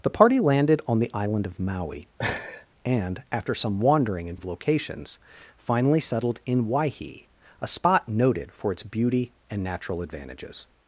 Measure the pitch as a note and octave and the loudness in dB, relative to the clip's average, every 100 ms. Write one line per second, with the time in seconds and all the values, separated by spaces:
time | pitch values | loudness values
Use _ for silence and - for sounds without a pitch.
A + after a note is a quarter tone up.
0 | C3+ - A3+ C4 E3 C#3 D3 D3+ - A2+ | -2 0 0 2 2 2 2 0 0 -2
1 | A#2 G#2 G#2 G#2+ F#2+ F2+ F#2 F#2 E2 - | -2 -2 -2 -2 -4 -4 -4 -4 -8 -10
2 | - _ - - - - - _ B2 B2+ | -16 _ -6 -6 -12 -16 -20 _ -2 -2
3 | F2+ F#2 - A2+ - A#2 A#2 G2+ A#2+ D3+ | -2 -6 -6 -6 -4 -2 -2 2 4 4
4 | A2+ F2+ E2+ F2 F#2 E2+ - D3+ - - | 2 -2 -6 -8 -8 -4 -2 -2 -2 -10
5 | C#2+ - - - - _ - A#2+ C3+ D#3 | -10 -12 -14 -20 -20 _ -2 2 4 2
6 | - A#2 A#2+ A2+ - B2 A2 C3+ D#3 - | 2 0 -2 -4 -2 0 0 0 -2 -6
7 | - - _ _ - - - - F3 F#3 | -14 -14 _ _ -20 2 6 8 8 4
8 | - G#2+ C3 F2 C#2 - G#2 F#2 G2+ G#2+ | 2 4 4 2 -4 -4 -4 -4 -6 0
9 | A#2+ B2 A#2+ _ _ G#2 F#2 F2 - F2 | 2 2 -2 _ _ -6 -4 -6 -4 -6
10 | E2+ C#2+ C2+ B1+ D2+ - - _ | -6 -8 -12 -12 -12 -12 -14 _